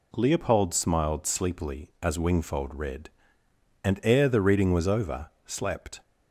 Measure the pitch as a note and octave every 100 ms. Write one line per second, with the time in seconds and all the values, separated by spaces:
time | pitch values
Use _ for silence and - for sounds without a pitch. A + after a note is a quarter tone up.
0 | _ - B2 E3 - A2 F#2+ - - E2
1 | D#2 D2+ - - F#2 F2 D2+ C#2 D#2 _
2 | E2+ D#2 E2 F2 D#2 D2 C#2 C#2 D2 C2+
3 | D#2 _ _ _ _ _ _ _ G2 G2
4 | A2+ B2+ C#3+ A#2 F#2+ G2+ F#2 F2 F2 G#2+
5 | F2+ B1+ D2+ _ - - G2+ - - -
6 | _ _ _